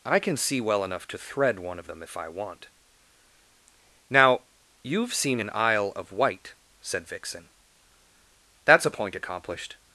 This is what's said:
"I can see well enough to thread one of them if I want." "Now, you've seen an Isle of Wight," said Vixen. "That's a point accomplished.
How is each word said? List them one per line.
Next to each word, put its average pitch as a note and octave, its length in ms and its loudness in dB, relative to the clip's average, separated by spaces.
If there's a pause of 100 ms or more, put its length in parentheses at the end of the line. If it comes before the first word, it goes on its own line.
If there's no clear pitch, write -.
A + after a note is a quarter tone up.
"I D#3 140 4
can F3 180 0
see C3+ 220 -2
well G#2+ 240 2
enough F#2 240 -6
to - 100 -12
thread B2 420 0
one F2 200 -8
of E2+ 120 -14
them E2 140 -12
if - 140 -14
I E2 120 -6
want." F2+ 400 -10 (1400)
"Now, C3 320 6 (400)
you've A3 320 -4
seen B2+ 260 0
an G#2+ 160 -4
Isle G#2+ 420 2
of F#2 160 -10
Wight," G2+ 420 -2 (280)
said E2+ 260 -6
Vixen. F#2 420 -12 (1160)
"That's D#3 200 8
a C#3+ 40 2
point G2+ 260 -6
accomplished. - 600 -10 (180)